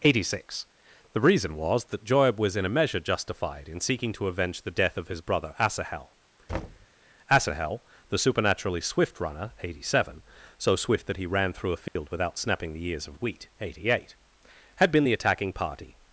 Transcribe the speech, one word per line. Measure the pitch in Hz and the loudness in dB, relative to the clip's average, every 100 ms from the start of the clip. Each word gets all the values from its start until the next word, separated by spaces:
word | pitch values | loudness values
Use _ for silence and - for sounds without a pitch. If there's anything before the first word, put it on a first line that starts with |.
Eighty | 151 123 87 104 | 6 4 2 -4
six, | - - - _ _ - _ | -6 -12 -12 _ _ -20 _
The | 110 | 2
reason | 135 190 95 | 4 4 2
was | 78 80 120 | -2 0 0
that | - 101 | 0 -10
Joab | 107 135 135 110 | 2 4 4 4
was | 104 98 | 0 2
in | |
a | 92 | 0
measure | 131 151 92 | 2 0 0
justified | 82 90 - - 82 73 76 | -2 -2 -2 -4 -6 -6 -10
in | 85 | -6
seeking | - 127 117 | -2 -2 -2
to | 101 | -2
avenge | 98 90 90 87 | -4 0 -2 -2
the | - | -6
death | 87 92 - | 0 0 0
of | 85 | -8
his | 85 | -10
brother | - 90 78 - | -2 -2 -2 -2
Asahel. | 113 - 85 73 67 _ _ _ - 87 - - - _ _ _ - | 0 0 -6 -8 -12 _ _ _ -8 -8 -8 -18 -20 _ _ _ 2
Asahel, | 139 - 73 78 110 _ - _ | 2 2 -4 -4 -6 _ -20 _
the | 101 | 0
supernaturally | 131 120 104 92 101 87 | 2 4 2 2 -2 -4
swift | - - 175 - | -2 0 0 0
runner, | 82 76 110 - | -6 -6 -10 -8
eighty | 87 78 - | -10 -8 0
seven, | 131 - 82 - - - _ | 0 0 -8 -20 -20 -20 _
so | - | 2
swift | 95 - 110 - | 2 2 0 0
that | 95 | -6
he | 87 | -2
ran | 98 95 | 0 0
through | - 95 | -2 -4
a | 85 | -4
field | - 87 78 | -4 -8 -8
without | 85 87 - | -4 -4 -2
snapping | 117 95 85 | -2 -2 -4
the | 80 87 | -6 -6
ears | 78 - | -6 -8
of | 71 | -8
wheat | 117 - - _ | -8 -8 -18 _
eighty | 98 82 104 | -12 -6 -2
eight, | 120 - - _ _ _ - - - | -2 -4 -20 _ _ _ -20 -20 0
had | 190 | 4
been | 151 | 6
the | 143 | 4
attacking | 107 107 92 98 | 4 2 2 -2
party. | - 82 71 64 - _ | -2 -6 -6 -16 -20 _